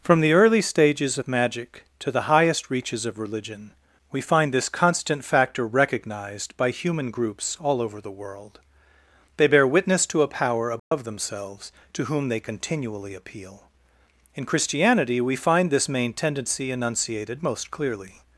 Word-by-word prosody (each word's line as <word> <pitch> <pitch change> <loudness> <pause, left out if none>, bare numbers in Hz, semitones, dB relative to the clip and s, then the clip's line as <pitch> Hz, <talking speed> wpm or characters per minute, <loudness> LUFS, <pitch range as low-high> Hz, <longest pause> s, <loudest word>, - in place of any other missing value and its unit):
From 170 -2 +5
the 155 0 +5
early 220 +3 +7
stages 145 -5 +2
of 135 - -6
magic 120 -1 -3
to - - -6
the - - -2
highest 160 -2 +4
reaches 120 -3 -4
of 110 -2 -7
religion 110 -1 -9 0.4
we 135 - -3
find 155 -3 +2
this 130 -1 +1
constant 170 -6 +1
factor 130 -2 +2
recognized 105 -5 -2
by 125 -1 +1
human 150 -4 -4
groups 110 -3 -4
all 145 -5 -1
over 105 -2 -6
the 100 -1 -14
world. 100 -1 -15 0.7
They 150 -1 +5
bear 140 -2 +7
witness 185 +4 +3
to 155 -3 +2
a 140 - -1
power 120 0 -2
above 130 +6 -4
themselves 100 -2 -9 0.2
to - - -3
whom 145 -3 -3
they 115 -2 -2
continually 110 - -7
appeal. 95 +1 -18 0.6
In - - -8
Christianity 150 - +2
we 125 +2 0
find 170 +6 +2
this 140 0 +1
main 125 -4 -2
tendency 135 -2 -3
enunciated 120 -1 -4
most - - -4
clearly. 100 - -7
125 Hz, 155 wpm, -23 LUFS, 110-150 Hz, 0.7 s, early